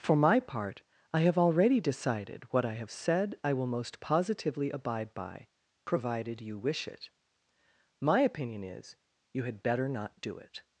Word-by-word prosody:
For 160 - +5
my 155 +11 +7
part 105 - -6 0.3
I 160 - +4
have 175 +1 +5
already 180 +9 +6
decided. 130 - -3
What 125 +1 +3
I 115 - -3
have 110 -1 -8
said 175 - 0
I 145 -1 +2
will 130 -1 -1
most 120 -1 -4
positively 155 -4 0
abide 115 -6 -5
by, 90 -5 -10 0.4
provided 115 -1 -2
you 110 -1 -9
wish 150 +10 -2
it. - - -12 0.9
My 265 - +5
opinion 125 - -1
is 95 -1 -12 0.4
you 130 - -3
had 120 -5 -7
better 125 +3 +1
not 120 -7 -6
do - - -7
it. - - -15
130 Hz, 165 wpm, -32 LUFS, 115-160 Hz, 0.9 s, my